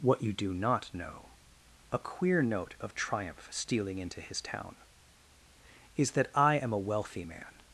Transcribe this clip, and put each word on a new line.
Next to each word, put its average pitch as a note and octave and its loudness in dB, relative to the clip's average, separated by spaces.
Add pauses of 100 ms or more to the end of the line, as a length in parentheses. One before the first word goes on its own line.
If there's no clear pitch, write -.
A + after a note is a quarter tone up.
What B2 6
you A2 0
do F#2+ -2
not G#2+ 0
know" F2 -10 (580)
a - 0
queer F3+ 2
note G#2+ 0
of G#2+ -8
triumph - -4
stealing G2 0
into F2+ -6
his - -8
town - -8 (1200)
"is D3 4
that C3+ 0
I D3 6
am B2+ 0
a G#2 2
wealthy G2+ -2
man." - -12 (120)